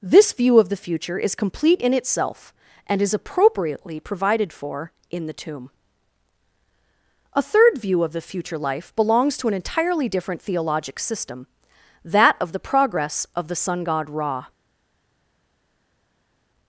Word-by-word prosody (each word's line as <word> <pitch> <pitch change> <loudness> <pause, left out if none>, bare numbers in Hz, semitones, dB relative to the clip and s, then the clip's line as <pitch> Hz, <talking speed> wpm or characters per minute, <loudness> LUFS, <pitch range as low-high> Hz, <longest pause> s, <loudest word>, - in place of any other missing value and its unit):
This 390 - +8
view 245 -1 +4
of 215 -5 +7
the 200 - -3
future 175 -1 -5
is 195 - -1
complete 305 - +2
in 250 +1 +2
itself, 260 0 -2 0.3
and 200 0 +1
is 200 - +1
appropriately 185 - +1
provided 205 +1 -1
for 145 +3 -9 0.2
in 170 -2 -6
the 155 - -8
tomb. 145 -6 -11 1.6
A - - +2
third 450 +1 +6
view 190 -7 0
of 160 - -2
the 165 0 -6
future 175 -1 -8
life 140 +1 -5
belongs 230 +5 +3
to 245 - -3
an 220 - +1
entirely 320 - -1
different 185 -2 -4
theologic 155 -6 -3
system, 130 - -5 0.6
that 205 +6 +6
of 170 - -3
the 190 - -5
progress 270 - 0
of 175 -2 -4
the 175 - -5
sun 180 +1 -2
god 160 -3 -2
Ra. 150 -4 -4
185 Hz, 145 wpm, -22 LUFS, 160-230 Hz, 1.6 s, This